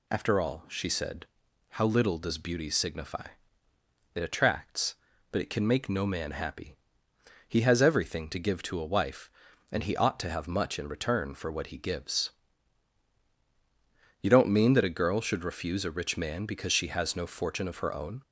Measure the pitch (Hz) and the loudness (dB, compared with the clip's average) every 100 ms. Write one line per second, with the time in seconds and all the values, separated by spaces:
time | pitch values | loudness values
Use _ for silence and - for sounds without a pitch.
0 | _ 107 - 101 80 80 - - 90 - | _ -2 2 2 2 -4 -10 -6 -4 -2
1 | - 76 - _ _ _ _ - 110 113 | -4 -8 -16 _ _ _ _ 0 4 4
2 | 110 82 85 80 82 87 78 - 87 78 | 4 0 -4 -6 -6 -6 -2 -2 -2 -6
3 | 73 - - - _ _ _ _ _ _ | -8 -10 -10 -18 _ _ _ _ _ _
4 | _ - 87 - 127 76 - - - - | _ -6 -4 2 2 2 -6 -4 -4 -6
5 | _ _ _ 104 - - 107 131 - 95 | _ _ _ -4 -2 0 2 2 2 -2
6 | 101 90 76 73 78 - 73 - _ _ | 0 -2 -4 -4 -6 -6 -16 -20 _ _
7 | _ _ - - _ 117 120 120 139 147 | _ _ -20 -20 _ 2 6 8 6 4
8 | 82 82 80 90 92 90 - 90 80 98 | -2 -6 -6 -2 -2 -2 -4 -4 0 0
9 | 71 - - _ - _ _ 110 101 - | 0 -6 -18 _ -20 _ _ -4 -2 2
10 | 120 - 87 82 82 90 87 - 73 73 | 0 0 -4 -4 -2 -2 -2 -4 -8 -6
11 | - 120 71 69 82 78 73 - 92 80 | -2 0 -2 -6 -6 -6 -8 -8 -6 -6
12 | - - - _ _ _ _ _ _ _ | -2 -2 -2 _ _ _ _ _ _ _
13 | _ _ _ _ _ _ _ _ _ _ | _ _ _ _ _ _ _ _ _ _
14 | _ _ 101 123 98 104 117 131 95 80 | _ _ 6 6 8 6 6 6 4 0
15 | 87 104 - 90 85 - 85 95 90 78 | 0 0 -2 -4 -4 -4 -4 -2 -2 -4
16 | 85 - 78 82 107 107 92 - 85 92 | -4 -4 -4 -4 -6 -6 -2 0 0 -2
17 | 85 87 85 - 85 - 92 - - - | -2 -2 -6 -4 -4 -2 -6 -4 -4 -4
18 | 76 120 _ | -8 -10 _